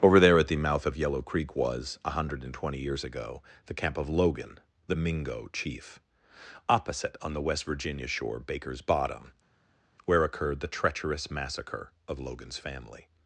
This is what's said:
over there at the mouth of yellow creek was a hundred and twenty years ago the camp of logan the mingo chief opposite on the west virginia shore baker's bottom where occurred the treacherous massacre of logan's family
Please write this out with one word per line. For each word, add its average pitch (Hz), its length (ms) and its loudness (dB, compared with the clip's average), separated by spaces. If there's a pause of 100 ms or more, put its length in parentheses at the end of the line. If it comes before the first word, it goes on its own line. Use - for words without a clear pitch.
over 95 160 10
there 87 200 10
at 76 80 4
the 82 80 2
mouth 76 320 0
of 67 100 -2
yellow 71 240 -2
creek 80 340 -4
was 62 480 -2
a 80 80 -2
hundred 71 320 -4
and 64 120 -10
twenty 71 240 -6
years 69 240 -4
ago 62 400 -10 (240)
the - 80 0
camp 80 240 -2
of 71 100 -2
logan 80 500 2 (280)
the 92 80 2
mingo 76 580 -2
chief - 460 -8 (680)
opposite - 540 0
on 76 140 -4
the 73 60 -2
west 76 240 -2
virginia 73 420 -6
shore 58 320 -4
baker's 65 420 -8
bottom 69 520 0 (720)
where 85 180 6
occurred 71 360 -4
the 73 60 -6
treacherous 76 600 -2
massacre 69 640 -8 (160)
of 71 100 -8
logan's - 380 -10
family 64 500 -12 (180)